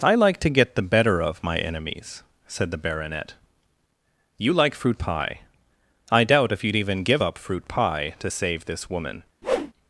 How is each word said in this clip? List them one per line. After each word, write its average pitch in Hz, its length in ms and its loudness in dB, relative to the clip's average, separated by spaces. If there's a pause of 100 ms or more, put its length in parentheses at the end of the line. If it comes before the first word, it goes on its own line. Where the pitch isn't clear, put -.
"I 185 120 6
like 208 240 4
to - 100 2
get 131 260 4
the 120 60 2
better 104 400 4
of 82 220 -2
my 82 160 -2
enemies," 80 640 -8 (240)
said - 240 -4
the 87 60 -6
Baronet. 78 580 -6 (1040)
"You 113 120 0
like 147 220 2
fruit 120 240 -2
pie. - 440 -6 (720)
I 117 120 6
doubt 135 280 4
if 104 120 -4
you'd 107 120 0
even 98 280 0
give 127 180 2
up 87 180 -2
fruit - 300 -6
pie 80 520 -2
to 95 120 -6
save 85 360 -4
this - 260 -8
woman." 78 320 -6 (680)